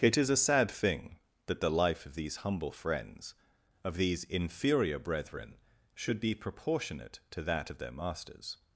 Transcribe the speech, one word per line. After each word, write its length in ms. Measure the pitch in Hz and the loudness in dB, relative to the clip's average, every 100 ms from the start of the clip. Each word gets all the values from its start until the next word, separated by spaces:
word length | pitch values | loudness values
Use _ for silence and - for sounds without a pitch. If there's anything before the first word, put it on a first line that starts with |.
It 160 | 117 147 | 6 6
is 140 | 135 | 4
a 60 | 135 | 4
sad 340 | - 139 117 | 6 4 4
thing 460 | - 104 73 - - _ _ - | 2 2 2 -6 -18 _ _ -6
that 140 | 87 | 0
the 100 | 82 | 2
life 360 | 80 87 82 - | 4 4 2 -6
of 80 | |
these 240 | 76 76 - | -6 -6 -4
humble 340 | 101 95 73 | -2 -2 -4
friends, 640 | - 85 76 52 - - - _ _ _ _ | -4 -2 -2 -4 -14 -16 -18 _ _ _ _
of 140 | 95 85 | -6 2
these 260 | 92 85 | 2 2
inferior 760 | - 92 85 - 139 147 92 71 | -2 -2 -2 0 2 4 2 0
brethren, 600 | 62 78 71 64 55 - _ _ _ | -2 -4 -4 -10 -12 -18 _ _ _
should 280 | - - 110 | -8 -4 0
be 160 | 113 104 | 0 0
proportionate 840 | 104 - - 160 - 69 57 - _ | -4 -4 -2 -2 -2 -8 -12 -16 _
to 120 | - | -6
that 300 | 80 82 - | -2 -2 -2
of 80 | 73 | -8
their 120 | 62 | -8
masters. 680 | 65 87 85 - - - - _ | -4 -6 -6 -12 -14 -14 -14 _